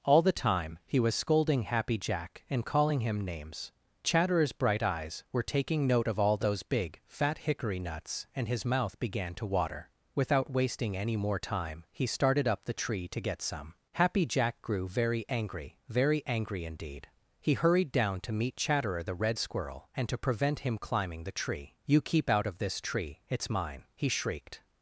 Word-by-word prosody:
All 145 +4 +8
the 190 -1 +3
time 85 -3 0
he 135 - +3
was 115 -2 +4
scolding 155 -4 +3
Happy 115 0 0
Jack - - -4
and 125 -4 -1
calling 150 -2 +3
him 110 -3 -1
names 80 -4 -7 0.3
Chatterer's 165 -4 +4
bright 105 -2 +1
eyes 80 -3 -2
were 120 -2 +1
taking 140 +3 +1
note 120 -3 +4
of 110 - 0
all 105 0 +4
those 100 -2 0
big, 100 - -2
fat 150 +2 -1
hickory 125 -10 -2
nuts 85 -4 -5
and 125 -4 -2
his 120 +1 -2
mouth 120 -5 0
began 95 -6 -3
to 110 - -5
water. 95 -5 -2 0.2
Without 135 0 +3
wasting 125 -6 0
any 110 +4 -1
more 105 -1 0
time 85 -4 -4
he 130 - -2
started 135 +2 +3
up - - +1
the 120 - -3
tree 95 -7 -3
to - - -4
get - - -4
some. 75 +2 -5 0.2
Happy 175 +1 +4
Jack 120 -5 +1
grew 95 -4 -2
very 115 +3 0
angry, 105 - -4
very 140 +5 +3
angry 110 -7 -2
indeed. 80 -3 -9 0.3
He 145 - +3
hurried 170 0 +4
down 100 -8 +1
to 120 - -6
meet 115 +4 -1
Chatterer 110 - +1
the 95 - -4
Red 110 +4 0
Squirrel 70 -9 -4
and 125 -4 -1
to 125 - -1
prevent 140 +4 +1
him 125 -5 -2
climbing 90 -7 -3
the - - -5
tree. 70 +1 -4
"You 150 +1 +6
keep 160 +1 +1
out 105 0 +4
of 95 -4 -5
this 100 -3 -1
tree; 80 -11 -4
it's - - -2
mine!" - - -3
he - - 0
shrieked. - - -3
115 Hz, 190 wpm, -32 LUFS, 95-135 Hz, 0.3 s, All